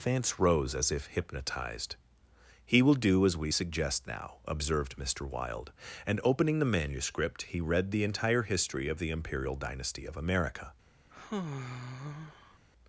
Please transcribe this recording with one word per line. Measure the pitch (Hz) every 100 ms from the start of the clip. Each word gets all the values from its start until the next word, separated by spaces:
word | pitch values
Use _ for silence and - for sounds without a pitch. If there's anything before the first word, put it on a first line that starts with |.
Vance | 123 127 117 -
rose | 90 80 65
as | - -
if | 73 -
hypnotized. | - 82 69 67 67 60 55 - - _ _ _ _ - -
"He | - 120
will | 131
do | 139 107 92
as | 95 85
we | 78
suggest | - 87 82 73 - -
now," | 53 - - -
observed | 78 73 76 69 -
Mister | 67 - 69
Wilde, | 62 62 57 - - - - -
and | 104
opening | 123 131 156 156
the | 135
manuscript, | 95 71 67 - - 80 - -
he | 85
read | 80 85 95
the | 107
entire | 104 101 113 120
history | 107 92 - 67 69
of | 80
the | 85
Imperial | 80 76 69 65 69
Dynasty | 69 67 65 - -
of | 71
America. | 80 92 71 - - - _ _ _ - - 208 165 135 127 127 123 127 143 147 156 - - - _ _